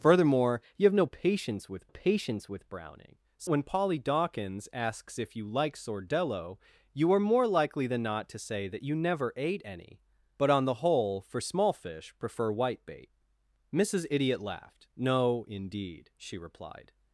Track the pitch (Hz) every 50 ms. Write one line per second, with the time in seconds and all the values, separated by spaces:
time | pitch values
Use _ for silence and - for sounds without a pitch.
0 | - 151 180 180 170 147 135 127 123 120 120 117 _ - _ - 196 202 190 208
1 | 175 139 - - - 170 208 190 - - 107 98 - - 95 92 - _ _ -
2 | - 180 214 208 - - 113 101 - - 101 92 _ _ 98 87 82 76 69 -
3 | - - - _ _ _ _ _ - 185 156 143 143 - - 190 196 190 175 147
4 | 120 139 143 156 170 170 - 117 104 95 95 101 - - - 123 117 113 110 -
5 | - - - - 117 - - 117 107 104 110 131 156 151 - - - - 107 98
6 | 95 87 143 165 185 143 107 92 82 87 98 - _ - _ _ _ _ _ 139
7 | 156 170 190 202 202 208 226 254 254 233 190 165 151 143 - 151 135 120 127 120
8 | 117 110 107 107 101 - - 110 - - 113 101 98 95 95 - - 139 151 160
9 | 165 170 180 147 135 113 - 123 139 165 196 202 - 101 95 87 - - - _
10 | _ _ _ _ _ _ _ - 143 139 143 139 131 131 123 117 147 175 165 131
11 | 110 101 98 98 - - - 123 - - - 180 208 208 - - - - 80 80
12 | - - _ _ - 113 - - 117 110 104 107 123 127 113 - _ - 78 64
13 | 64 _ _ _ _ _ _ _ _ _ _ _ _ _ - 160 208 - - 190
14 | 165 - 147 143 135 127 123 95 104 104 87 - - - _ _ - _ _ -
15 | 123 131 131 127 127 123 120 117 104 107 107 98 98 95 98 101 98 90 82 -
16 | - - _ _ - - - 87 82 80 - - 85 76 - - - _ _ _
17 | _ _